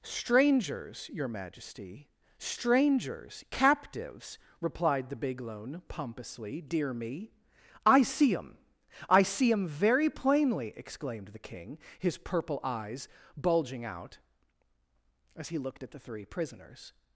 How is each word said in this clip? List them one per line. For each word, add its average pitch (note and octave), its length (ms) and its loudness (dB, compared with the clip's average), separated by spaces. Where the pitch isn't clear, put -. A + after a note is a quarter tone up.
"Strangers, G#3 1080 2
your D3+ 140 -2
Majesty G#2 800 -10
strangers A#3+ 1120 0
captives," - 880 0
replied D3 500 0
the C#3 60 -4
big B2+ 240 -4
Loon, A#2 480 -8
pompously. A#2+ 720 -8
"Dear D3 340 -2
me! A#2+ 380 -6
I B3 160 10
see A#3+ 340 4
'em. D2 220 -8
I F#3+ 140 8
see A#3 280 2
'em G3+ 160 2
very A3 420 2
plainly," C4 680 2
exclaimed A2+ 540 -8
the - 100 -16
King, G2 380 -12
his F3+ 180 -2
purple E3 460 -4
eyes A#2 440 -4
bulging C3+ 480 0
out F#2+ 340 -10
as B2+ 140 -10
he E3 80 -4
looked C3 260 -6
at B2 80 -12
the C#3+ 80 -14
three G#2+ 260 -10
prisoners. - 680 -10